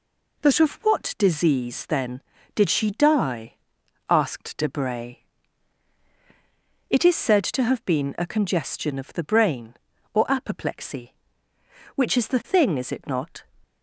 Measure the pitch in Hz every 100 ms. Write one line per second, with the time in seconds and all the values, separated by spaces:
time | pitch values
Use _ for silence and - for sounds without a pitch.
0 | _ _ _ _ 294 269 320 - 427 392
1 | - - 196 151 170 131 123 - - 143
2 | 123 123 _ _ _ - 196 - 214 -
3 | 294 302 143 120 113 _ _ _ _ _
4 | - 160 139 - - - 151 147 131 120
5 | 120 120 _ _ _ _ _ _ _ _
6 | _ _ _ _ _ _ _ _ _ 269
7 | 349 - - 208 - - 240 254 - 156
8 | 139 - 175 220 196 170 - - 156 135
9 | 131 - 151 220 208 127 113 - _ _
10 | _ 214 - 247 - - - - - 131
11 | 120 _ _ _ _ _ _ - - -
12 | 262 254 - 254 - 370 247 139 127 139
13 | - 131 - - - _ _ _